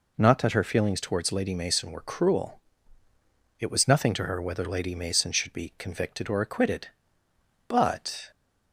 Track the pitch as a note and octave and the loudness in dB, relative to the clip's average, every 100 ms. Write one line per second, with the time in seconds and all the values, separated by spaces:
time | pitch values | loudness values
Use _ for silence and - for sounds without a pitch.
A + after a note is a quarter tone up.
0 | _ - A2 C3 A#2 A2 F2+ A#2 G#2+ F#2 | _ 4 6 6 4 2 2 2 2 -2
1 | - F2+ - G2 G2 F2+ F2 - E2+ D#2+ | -2 -2 -2 -2 -2 -4 -2 -2 -4 -10
2 | - - F3 F3+ - - _ _ _ - | -10 0 2 2 -2 -12 _ _ _ -20
3 | _ _ _ _ _ _ G#2+ F#2 - C#3 | _ _ _ _ _ _ -4 0 4 6
4 | A#2+ G2 F#2 F2+ F2+ F2 F2 F#2 F2+ F2 | 4 0 -4 -4 -4 -4 -4 -2 -4 -6
5 | F2 F2 F#2 - - F2 E2+ _ - F2 | -2 -2 0 -4 -4 -8 -10 _ -10 -4
6 | F2+ - F#2+ G2+ G#2 - B3 E2+ - _ | -6 -4 -4 -2 -2 0 0 -2 -10 _
7 | _ _ _ _ _ _ _ B3 - - | _ _ _ _ _ _ _ 2 2 0
8 | - - - _ _ _ _ | -8 -12 -14 _ _ _ _